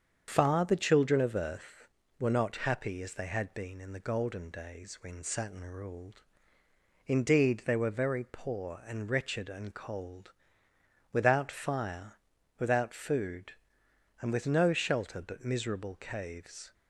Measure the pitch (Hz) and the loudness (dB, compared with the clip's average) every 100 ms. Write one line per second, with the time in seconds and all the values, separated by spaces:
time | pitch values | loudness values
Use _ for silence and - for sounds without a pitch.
0 | _ _ - - 143 160 180 190 - 151 | _ _ 0 4 4 4 4 2 6 6
1 | 135 143 123 110 80 87 - - - _ | 8 4 4 0 -2 -6 -12 -20 -20 _
2 | _ _ 117 120 107 - 135 123 107 92 | _ _ 2 4 2 0 -2 -2 -4 -6
3 | 92 - 92 110 98 - 92 92 95 95 | -8 -8 -4 -2 -4 -6 -8 -10 -10 -8
4 | - 113 120 104 85 85 85 87 98 - | -2 0 0 -4 -8 -10 -12 -12 -14 -14
5 | 90 90 85 - 110 92 90 92 98 87 | -12 -10 -6 -4 -4 -8 -10 -10 -10 -10
6 | 92 - _ _ _ _ _ _ _ _ | -14 -18 _ _ _ _ _ _ _ _
7 | - 131 120 156 135 113 - 117 113 107 | 0 0 6 6 6 4 0 2 2 0
8 | 135 127 117 - 143 110 90 85 113 113 | 0 -2 -6 -8 -6 -4 -6 -8 -8 -6
9 | 104 131 - - 95 98 104 - - 104 | 0 0 0 -8 -6 -8 -10 -10 -8 -6
10 | 90 92 95 _ _ _ _ _ _ _ | -6 -12 -18 _ _ _ _ _ _ _
11 | _ 120 117 135 135 - - 135 104 87 | _ 4 6 6 2 -6 -2 -2 -2 -6
12 | 104 - _ _ _ _ 120 123 117 - | -12 -20 _ _ _ _ 2 4 2 -8
13 | - 143 95 90 92 - _ _ _ _ | -2 0 0 -6 -12 -20 _ _ _ _
14 | _ _ 120 123 139 151 175 165 - 131 | _ _ -2 0 2 4 4 4 2 0
15 | 101 95 85 95 123 127 113 101 101 92 | 0 -10 -10 -8 -4 -2 -2 -4 -6 -10
16 | - 110 90 85 - - - _ | -8 -8 -6 -10 -14 -16 -16 _